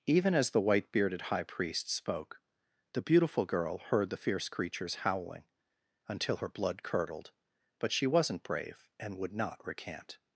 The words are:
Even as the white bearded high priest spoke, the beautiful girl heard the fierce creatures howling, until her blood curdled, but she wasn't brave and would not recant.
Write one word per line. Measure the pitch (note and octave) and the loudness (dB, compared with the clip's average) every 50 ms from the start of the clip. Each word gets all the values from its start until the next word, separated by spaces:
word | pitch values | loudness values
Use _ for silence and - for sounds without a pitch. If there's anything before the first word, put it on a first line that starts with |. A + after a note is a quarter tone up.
| _ | _
Even | - D3 F3+ F3+ G3 F3+ | 4 4 4 6 6 4
as | D3+ B2+ - | 4 4 4
the | - A#2 | 4 4
white | G2 G#2 G2+ G2+ - _ | 6 6 4 4 4 _
bearded | - G#2 G2+ F#2+ F#2 F2 - | 2 2 2 2 0 -4 -2
high | - G#2 F2+ F2 | -2 -2 -2 -2
priest | - - - F2 E2 D#2 - - - | -4 -4 -4 -4 -2 -2 -6 -4 -4
spoke, | - - _ - F2+ D#2+ D2+ _ - - _ _ _ _ _ _ _ _ _ _ - | -6 -4 _ -4 -4 -4 -6 _ -16 -20 _ _ _ _ _ _ _ _ _ _ -6
the | B2+ | -6
beautiful | G2 - D#3+ E3+ E3+ D3+ - B2 G2 | 2 4 6 6 6 4 2 -2 0
girl | - - F2 E2+ D#2+ F2 | 2 0 0 0 0 -4
heard | - - - C3 G#2+ G2+ F#2 | -6 -2 2 2 2 2 0
the | G2+ | -4
fierce | - - B2 G2 F#2 - - | -4 -2 -2 -2 -2 -4 -6
creatures | - - F#2 F2 - - F#2 E2+ - | -4 -4 -4 -4 -4 -6 -6 -6 -6
howling, | - - G#2 F#2+ F#2+ F2 F2 E2+ E2+ - _ _ _ _ _ _ _ _ _ _ _ _ | -2 -2 -2 0 0 -4 -8 -12 -12 -14 _ _ _ _ _ _ _ _ _ _ _ _
until | - G#2 G#2 - - A2 | -8 -6 -4 -2 -2 -2
her | - A2+ F2+ | -2 -4 -8
blood | _ - G2+ F2+ E2 - - | _ -2 -2 -2 -2 -4 -6
curdled, | - - F#2+ E2 D#2+ D#2+ E2 - - _ _ _ _ _ _ _ _ _ _ | -2 0 0 0 -2 -6 -12 -12 -16 _ _ _ _ _ _ _ _ _ _
but | - A2 | -4 -2
she | - - C#3 | 0 0 0
wasn't | C3 C#3+ E3+ D#3 - G2 F2 _ | 2 2 2 2 2 -4 -6 _
brave | - D#2+ D2+ D#2 D#2 - - _ _ _ - | -4 -4 -4 -4 -8 -12 -16 _ _ _ -12
and | A2+ G#2 F#2+ | -10 -8 -6
would | F#2 F#2+ F2+ G2+ | -4 -6 -4 -2
not | A2 A2 F2+ C#2+ _ - | -4 -4 -4 -6 _ -8
recant. | F2+ D#2+ - - - D#2+ D#2 - - - _ _ _ _ | -8 -8 -8 -10 -12 -12 -12 -14 -18 -20 _ _ _ _